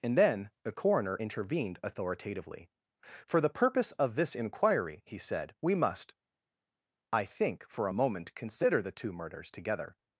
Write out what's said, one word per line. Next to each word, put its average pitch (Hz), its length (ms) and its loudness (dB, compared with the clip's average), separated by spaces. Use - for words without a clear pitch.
And 123 140 2
then 120 320 4
the 113 80 -4
coroner 113 480 2
intervened 107 640 -4
authoritatively: 92 840 -6
"For - 400 0
the 147 80 4
purpose 254 440 2
of 123 220 0
this 156 200 0
inquiry," 107 680 0
he 107 120 -12
said, 80 440 -6
"we 175 120 2
must, 135 400 0
I 107 140 2
think, 139 420 -2
for 107 200 -2
a 92 60 0
moment 101 420 0
consider 131 480 2
the 92 100 -6
two 101 220 -6
murders 80 360 -10
together." 90 460 -6